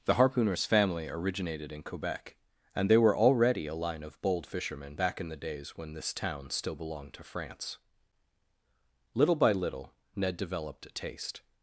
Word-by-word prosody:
The - - +4
harpooner's 120 -7 +4
family 95 -7 +4
originated 85 -3 -4
in 75 0 -10
Quebec, - - -6 0.4
and 95 +1 +1
they 110 - +10
were 110 -3 +7
already 120 - +5
a 75 - -5
line 80 -1 -4
of 75 0 -12
bold 90 -6 0
fishermen 70 0 -6
back 90 +4 0
in 90 - -5
the 80 -1 -8
days 70 -1 -7
when 80 -1 -10
this 80 - -3
town 70 -1 -5
still - - -2
belonged 75 -3 -8
to - - -14
France. - - -7 1.3
Little 150 +8 +5
by 150 -7 +6
little 95 -3 -3 0.2
Ned 95 -3 -1
developed 80 -7 -6
a - - -17
taste - - -7
85 Hz, 170 wpm, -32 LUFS, 75-105 Hz, 1.3 s, they